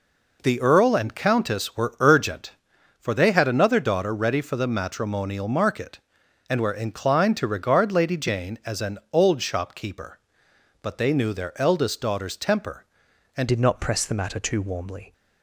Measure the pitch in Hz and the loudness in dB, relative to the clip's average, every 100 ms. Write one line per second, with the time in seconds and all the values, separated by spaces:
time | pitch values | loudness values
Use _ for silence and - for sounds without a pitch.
0 | _ _ _ _ 135 120 127 165 247 202 | _ _ _ _ -2 0 4 6 6 2
1 | 87 - 196 233 226 101 - - 117 _ | -2 -2 2 2 0 -4 -4 -4 -6 _
2 | 131 151 104 80 - _ _ _ _ _ | 6 6 4 -8 -16 _ _ _ _ _
3 | - 110 190 180 135 123 220 233 123 92 | -4 2 4 4 2 4 4 4 0 -2
4 | 101 110 110 139 143 123 127 107 92 - | -2 -2 0 0 -4 -4 -2 -2 -4 -4
5 | 107 101 98 101 101 139 208 - 90 - | -4 -4 -4 -4 -4 0 0 -2 -14 -16
6 | _ _ _ _ _ 127 110 101 113 - | _ _ _ _ _ -2 -2 -2 -8 -2
7 | 135 143 202 220 117 101 120 147 214 180 | 0 2 2 0 -2 -4 2 2 2 0
8 | 165 175 127 98 90 110 - 104 104 104 | 0 -2 -4 -4 -6 -10 -8 -6 -6 -8
9 | _ 160 190 143 - 92 87 - 107 87 | _ 2 2 2 -2 -4 -4 -8 -10 -10
10 | 58 - _ _ _ _ _ _ 107 - | -16 -18 _ _ _ _ _ _ -10 -2
11 | 120 151 110 95 90 - 139 180 120 - | 0 2 0 -2 -8 0 0 2 0 -2
12 | 117 101 95 - - 208 - - _ _ | -4 -4 -6 -6 -2 -2 -2 -14 _ _
13 | _ _ _ - 123 117 123 - - 87 | _ _ _ -6 -2 2 2 0 -4 -4
14 | - 107 92 101 - 110 98 90 95 92 | -4 -4 -4 -6 -4 -4 -4 -8 -10 -14
15 | - _ _ _ | -18 _ _ _